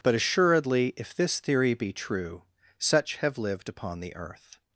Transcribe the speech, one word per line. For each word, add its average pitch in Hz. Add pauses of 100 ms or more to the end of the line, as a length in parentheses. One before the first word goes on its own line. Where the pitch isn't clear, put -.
But 123
assuredly, 135
if -
this -
theory 131
be 104
true, 87 (360)
such -
have 143
lived 101
upon 87
the 85
earth. - (140)